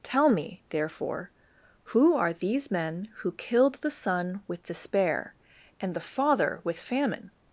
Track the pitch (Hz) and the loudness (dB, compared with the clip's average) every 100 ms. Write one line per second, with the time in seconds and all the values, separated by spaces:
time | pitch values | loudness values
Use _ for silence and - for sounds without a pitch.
0 | - 262 302 190 - - _ 156 156 - | 0 2 4 4 0 -12 _ -2 -2 -4
1 | - - 180 _ _ _ _ _ - 220 | -6 -4 -8 _ _ _ _ _ 0 6
2 | 311 294 170 165 185 262 - 180 160 165 | 6 6 0 0 -2 -2 -2 -2 -2 -6
3 | 208 - 180 - - 233 269 269 302 - | -10 -6 -6 -6 0 4 4 2 -2 -2
4 | 208 180 180 190 - 175 - 170 - 196 | 0 0 -2 -6 -8 -10 -6 -6 0 2
5 | 180 139 - _ _ - - _ 185 165 | 2 0 -4 _ _ -20 -20 _ -4 -4
6 | - - 285 254 156 - - 165 - 240 | -6 -2 2 2 2 0 -6 -6 -4 -2
7 | 190 - - _ _ | 0 -2 -10 _ _